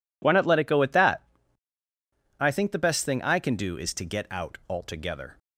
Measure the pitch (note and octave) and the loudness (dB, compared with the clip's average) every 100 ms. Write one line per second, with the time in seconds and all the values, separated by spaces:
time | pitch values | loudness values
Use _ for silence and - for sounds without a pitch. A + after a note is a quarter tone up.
0 | _ _ D3+ F#3+ E3+ D#3+ D3 D3 C3+ F#3 | _ _ 2 4 4 2 4 2 4 4
1 | F#3 - _ _ _ _ _ _ _ _ | 4 2 _ _ _ _ _ _ _ _
2 | _ _ _ _ C#3+ C#3 G3+ F#3 E3+ D3+ | _ _ _ _ 0 2 -2 0 0 0
3 | - C3 - F3 - G#2 G2 D2 E2+ - | -2 -2 0 0 0 -2 -2 -4 -6 -6
4 | F2 G#2 - F#2 F#2 - - F2+ - E2 | -6 -6 -6 -8 -8 -12 -8 -8 -8 -8
5 | F2 D2 C2 - _ | -6 -8 -12 -18 _